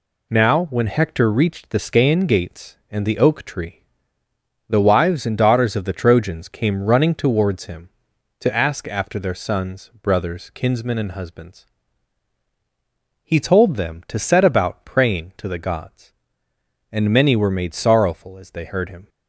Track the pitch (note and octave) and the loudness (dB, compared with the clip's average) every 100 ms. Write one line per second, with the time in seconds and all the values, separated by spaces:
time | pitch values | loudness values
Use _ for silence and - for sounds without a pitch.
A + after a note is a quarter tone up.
0 | _ _ _ A2+ A2+ D3+ F3 A#2+ A2 - | _ _ _ 2 4 2 0 -2 -2 -2
1 | D#3+ - A2+ G#2+ E3+ - _ G#2 - A#2 | -2 2 2 2 0 -2 _ -6 0 2
2 | C3 E3 F#3 G#2 F2+ - - _ _ G#2 | 4 2 2 0 0 -12 -20 _ _ -4
3 | G2+ G#2+ D3 D3+ - - E2 _ _ _ | -4 2 2 2 -10 -10 -10 _ _ _
4 | _ _ _ _ _ _ _ G#2+ G2+ G#2+ | _ _ _ _ _ _ _ 2 4 4
5 | E3+ E3 A#2 G#2+ A2 B2 A#2 G#2 F#2 - | 2 -2 -4 2 4 4 2 -2 -6 0
6 | A#2+ B2 G#2 E2 - - A2 G2 G2 B2 | 4 4 2 -10 -14 -4 -2 -2 2 2
7 | D#3+ D#3+ C#3 A2 G2+ F#2 - E2 F2+ _ | 2 0 0 2 0 -2 -10 -16 -18 _
8 | _ _ _ _ B2 A2+ C#3 C#3+ - G2+ | _ _ _ _ -4 -2 -2 -4 -8 -8
9 | F#2+ G#2 F#2 F2+ - G2+ F#2 F#2 - _ | -6 -6 -6 -8 -4 -4 -4 -10 -20 _
10 | - F#2 E2+ F2 - - B2+ B2 A#2+ A2+ | -2 0 -2 -10 -14 -6 -4 -2 -4 -6
11 | G#2 F#2+ F2+ - E2+ _ _ _ _ _ | -6 -8 -12 -14 -20 _ _ _ _ _
12 | _ _ _ _ _ _ _ _ _ _ | _ _ _ _ _ _ _ _ _ _
13 | _ _ _ D#3 - F#3+ A3+ A2 E2 E2 | _ _ _ -2 4 4 4 0 -6 -10
14 | - A2+ - F3+ F#3+ A2 F2+ - - - | -10 -8 0 2 4 2 0 -6 -4 0
15 | B2+ F2+ E2+ - G2+ F2+ F2+ E2 E2 _ | 0 0 -8 -12 -8 -6 -6 -6 -10 _
16 | _ _ _ _ _ _ _ _ _ G#2+ | _ _ _ _ _ _ _ _ _ -4
17 | G#2 A2+ C#3+ A#2 G2+ F#2+ F2+ - A#2 A2+ | 0 2 2 2 0 -2 -6 -2 2 4
18 | F#2+ E2 - F#2+ G2+ F2 E2 F#2+ F2+ F2 | 2 -2 -16 -20 -14 -14 -8 -6 -6 -10
19 | F#2 _ | -20 _